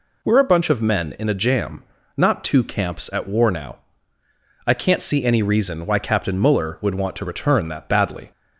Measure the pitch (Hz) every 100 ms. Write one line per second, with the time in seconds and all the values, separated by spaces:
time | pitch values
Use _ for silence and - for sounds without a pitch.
0 | _ _ - 240 269 175 - 120 110 98
1 | 80 - 107 98 117 131 78 73 _ _
2 | _ - 185 - - 135 117 - 90 87
3 | - 98 - 107 117 85 69 - _ _
4 | _ _ _ _ _ _ - - - 180
5 | - 147 123 117 104 107 92 82 87 104
6 | - 104 - 95 127 120 80 80 104 95
7 | 95 - 87 - 143 127 82 78 - 104
8 | 101 85 - _ _